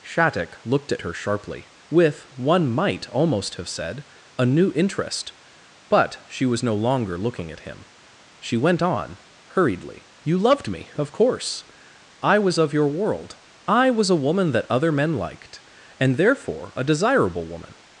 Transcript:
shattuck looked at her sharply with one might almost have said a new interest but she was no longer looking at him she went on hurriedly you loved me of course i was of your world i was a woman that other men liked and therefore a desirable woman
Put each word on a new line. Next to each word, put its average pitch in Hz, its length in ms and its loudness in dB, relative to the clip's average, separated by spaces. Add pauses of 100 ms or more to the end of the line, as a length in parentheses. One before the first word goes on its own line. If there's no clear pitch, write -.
shattuck - 640 -2
looked 135 260 0
at - 100 -4
her 87 120 -8
sharply 101 540 -6 (220)
with 151 460 2
one 147 340 2
might 120 420 -2
almost 127 440 0
have 87 140 -10
said 87 340 -8 (360)
a 127 60 2
new 156 280 4
interest - 600 -4 (560)
but 165 380 2
she - 180 -4
was 120 180 0
no 117 120 0
longer 110 420 0
looking 90 340 -6
at 76 100 -16
him - 280 -16 (500)
she - 180 -4
went 156 240 2
on 104 380 -2 (280)
hurriedly 90 600 -2 (160)
you 170 160 0
loved 254 280 2
me 82 300 -8
of 147 140 -4
course - 540 0 (580)
i 175 160 4
was 180 180 2
of 156 160 2
your 147 140 2
world 143 480 -4 (320)
i 247 240 4
was 220 180 2
a 175 120 4
woman 165 320 2
that 113 160 0
other 139 220 2
men 147 260 0
liked - 440 -10 (380)
and 131 180 2
therefore 117 580 0
a 127 80 -4
desirable 147 640 2
woman 82 360 -14 (200)